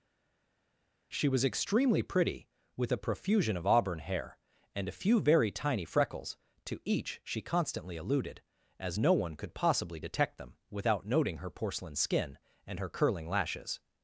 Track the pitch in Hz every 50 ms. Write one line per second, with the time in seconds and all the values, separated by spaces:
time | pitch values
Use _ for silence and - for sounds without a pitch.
0 | _ _ _ _ _ _ _ _ _ _ _ _ _ _ _ _ _ _ _ _
1 | _ _ - - - 139 131 127 120 131 - - - - 190 240 277 262 202 131
2 | - - - 185 165 104 69 65 - _ _ _ _ _ _ - 123 - 123 113
3 | - - 104 - - - 214 220 139 110 98 87 82 98 110 120 101 92 87 80
4 | 80 90 95 82 65 65 - _ _ _ _ _ _ _ _ 101 98 90 - -
5 | - 190 240 214 123 139 160 156 120 104 - - - 147 135 104 82 - - 139
6 | 139 - - 73 - - - _ _ _ _ _ _ - 117 - _ - 220 143
7 | - - - - _ - - 113 - - - 175 156 - - 104 78 92 87 80
8 | 80 101 139 143 98 73 65 - _ _ _ _ _ _ _ _ - 90 82 98
9 | 120 160 185 135 92 82 78 - - 85 - - - 170 151 - 104 82 85 80
10 | 78 82 - - 147 - _ - 71 62 - _ _ _ 101 101 98 117 107 92
11 | - 104 120 160 143 101 82 76 85 92 - - 110 101 - - 95 80 73 -
12 | - - 92 - 85 69 67 - _ _ _ _ _ - 95 - 98 85 - -
13 | 156 135 101 85 80 82 92 101 82 - - 65 - - - - _ _ _ _